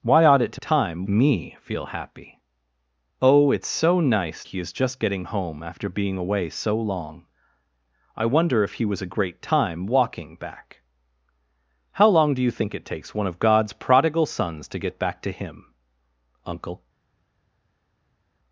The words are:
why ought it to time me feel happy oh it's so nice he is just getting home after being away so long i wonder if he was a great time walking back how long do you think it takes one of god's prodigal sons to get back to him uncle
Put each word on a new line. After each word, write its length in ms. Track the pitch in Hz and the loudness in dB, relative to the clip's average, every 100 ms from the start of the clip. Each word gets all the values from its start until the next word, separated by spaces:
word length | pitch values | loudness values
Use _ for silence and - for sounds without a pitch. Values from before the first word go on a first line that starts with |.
why 220 | 113 147 | 6 6
ought 160 | 160 139 | 8 6
it 100 | 110 | 4
to 80 | - | -4
time 440 | - 151 98 82 95 | 0 0 0 -4 0
me 480 | 101 143 101 78 - | 4 4 2 -4 -18
feel 360 | - 82 71 85 | -10 -8 -6 -8
happy 460 | 73 - 71 _ _ _ _ _ _ _ _ _ | -10 -16 -20 _ _ _ _ _ _ _ _ _
oh 280 | 131 143 147 | 4 6 4
it's 180 | 104 - | 0 -2
so 320 | - 160 180 | -2 0 2
nice 440 | 151 107 82 - - | 2 2 0 -6 -10
he 140 | 95 | -8
is 120 | 85 | -8
just 280 | - 131 - | -4 -4 -2
getting 260 | 104 98 87 | -2 -2 -4
home 360 | 104 87 76 | -4 -4 -8
after 280 | 82 - 98 | -12 -6 -6
being 260 | 98 101 95 | -2 -2 -2
away 340 | 90 101 85 | -2 -2 -2
so 280 | - 110 110 | -4 -4 -2
long 480 | 110 92 78 80 _ _ _ _ _ _ _ _ _ - | -2 -4 -8 -14 _ _ _ _ _ _ _ _ _ -4
i 100 | 117 | 0
wonder 380 | 143 170 117 | 2 2 2
if 120 | 101 - | 0 -2
he 100 | 110 | -4
was 160 | 98 | -2
a 140 | 92 - | -4 -2
great 260 | 95 - | -4 -4
time 440 | - 156 101 82 95 | -2 0 0 -4 -2
walking 520 | 131 120 - 76 80 | 0 0 -6 -14 -12
back 460 | 85 - - - _ _ _ _ _ _ _ _ _ _ _ - | -12 -12 -20 -20 _ _ _ _ _ _ _ _ _ _ _ 2
how 80 | 214 | 4
long 260 | 170 151 | 6 4
do 80 | 127 | 2
you 100 | 127 | 0
think 220 | - 107 | 0 -4
it 120 | 85 - | -4 -8
takes 280 | 82 - | -10 -6
one 140 | 107 98 | -4 -2
of 120 | 87 | 0
god's 340 | 113 110 107 | 2 4 2
prodigal 520 | - - 131 156 156 156 | -6 4 4 4 0 -2
sons 440 | - 87 78 - | -2 -4 -6 -10
to 100 | 92 | -6
get 200 | 92 - | -6 -4
back 220 | 92 - | -6 -4
to 100 | 101 | -10
him 400 | 92 90 80 - _ _ _ _ _ _ _ - | -8 -10 -10 -20 _ _ _ _ _ _ _ -10
uncle 380 | 87 92 90 _ _ _ _ _ _ _ _ _ _ _ _ _ _ _ _ _ | -10 -8 -12 _ _ _ _ _ _ _ _ _ _ _ _ _ _ _ _ _